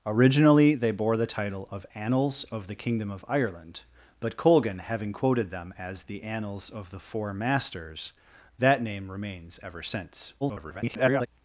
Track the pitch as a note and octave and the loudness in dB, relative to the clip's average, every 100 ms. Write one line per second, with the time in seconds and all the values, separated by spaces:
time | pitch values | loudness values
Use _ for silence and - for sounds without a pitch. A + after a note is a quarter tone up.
0 | G#2+ G#2+ B2+ C#3 D3+ D3 D3 C#3+ A2+ G2+ | 0 6 8 10 8 10 8 6 0 2
1 | A2 A2+ A#2 - G2+ G2 G2 G2+ - G#2+ | 0 2 0 -2 -4 -6 -8 -12 -12 -8
2 | A2 C3 C#3 C3+ - A2+ F#2+ G#2 A#2+ A2+ | 0 2 0 -2 -8 -10 -8 -8 -4 -2
3 | G#2 G2 - C#3+ A2+ E2+ E2 - _ _ | -4 -8 -4 -2 -2 -4 -16 -18 _ _
4 | _ _ A#2 - E3 E3 A2 F#2 - A2+ | _ _ -6 2 6 6 4 -6 -6 -6
5 | G#2 G2 C3 B2 G2 F2+ F2 F#2 F#2 F#2 | -4 -2 0 2 -2 -6 -12 -12 -10 -10
6 | - G2+ G#2+ A2+ G#2 G2+ - A2+ G2+ F#2+ | -10 -12 -8 -8 -6 -10 -10 -12 -12 -14
7 | - A2+ G#2 G2 A#2 C#3 - F2+ D#2+ D#2 | -8 -6 -6 -4 0 0 -2 -10 -12 -12
8 | - _ _ - - - B2+ C#3 A2+ G2+ | -14 _ _ -20 -20 2 4 4 0 -6
9 | F#2+ F#2+ G2+ F2+ E2+ - G2 E2+ - G#2+ | -8 -8 -8 -10 -14 -14 -12 -10 -6 -6
10 | E2 - - _ C#3+ G2 D2+ F2 A2+ - | -8 -10 -12 _ -6 -6 -10 -8 -8 2
11 | C3 C3+ B2 _ | 2 2 -2 _